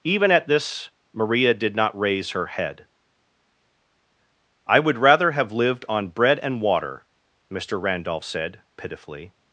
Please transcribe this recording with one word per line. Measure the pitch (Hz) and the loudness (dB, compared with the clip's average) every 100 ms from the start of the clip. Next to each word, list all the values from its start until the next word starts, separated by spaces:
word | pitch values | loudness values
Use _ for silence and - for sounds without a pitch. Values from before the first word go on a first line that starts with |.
Even | 156 196 196 | -2 2 4
at | 175 - | 4 4
this | 147 - - - _ _ | 0 0 -12 -16 _ _
Maria | 113 110 120 127 | -4 0 2 2
did | 107 110 | 2 0
not | 104 110 101 | 0 -2 0
raise | 101 98 92 | 0 0 -4
her | 95 82 | -6 -6
head," | - 80 69 - _ _ _ _ _ _ _ _ _ _ _ _ _ _ _ _ _ - | -6 -6 -8 -20 _ _ _ _ _ _ _ _ _ _ _ _ _ _ _ _ _ 2
I | 117 | 2
would | 156 120 | 4 4
rather | 135 156 175 | 6 6 4
have | 143 117 | 0 -4
lived | 110 123 123 - | 0 0 -2 -4
on | 107 98 | -4 -4
bread | 85 123 143 | 0 2 2
and | 139 123 | -2 -2
water," | 107 87 73 65 _ _ _ _ _ | 0 0 -2 -12 _ _ _ _ _
Mister | 92 - 101 | -12 -8 -6
Randolph | 98 90 85 80 | -4 -4 -4 -8
said, | - 85 82 - _ - | -8 -8 -8 -12 _ -16
pitifully. | - 78 - 73 87 _ _ | -14 -14 -16 -18 -18 _ _